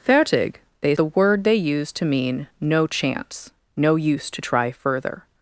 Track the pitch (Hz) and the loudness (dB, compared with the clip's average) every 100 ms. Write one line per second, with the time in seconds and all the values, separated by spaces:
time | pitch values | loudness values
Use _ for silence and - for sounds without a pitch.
0 | - 277 311 131 95 - _ _ 147 147 | 4 4 4 0 -2 -6 _ _ 0 2
1 | 156 185 196 208 202 220 156 147 147 - | 0 2 2 2 2 2 0 -4 -6 -4
2 | 165 139 127 131 143 _ 151 160 160 - | -2 0 -2 -4 -8 _ 0 0 0 -2
3 | 139 - - - - _ _ - 151 160 | -4 -4 -10 -16 -20 _ _ 0 2 2
4 | 156 139 - - - 123 120 - 135 131 | 0 -2 -6 -12 -2 -2 -2 -4 -4 -2
5 | - - _ _ | -6 -10 _ _